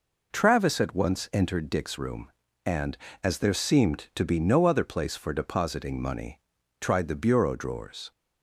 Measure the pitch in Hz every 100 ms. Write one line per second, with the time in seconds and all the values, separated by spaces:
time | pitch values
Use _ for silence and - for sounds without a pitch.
0 | _ _ _ - 208 240 185 - 101 90
1 | 95 92 - 104 90 90 76 80 - -
2 | 65 58 55 _ _ _ - 82 71 -
3 | - - 95 85 101 92 - 147 104 73
4 | - - 90 85 82 143 175 135 - 85
5 | 73 - 82 76 73 95 85 - 71 65
6 | 65 58 58 - _ _ _ _ - 95
7 | 80 73 110 123 80 64 64 60 52 -
8 | - _ _ _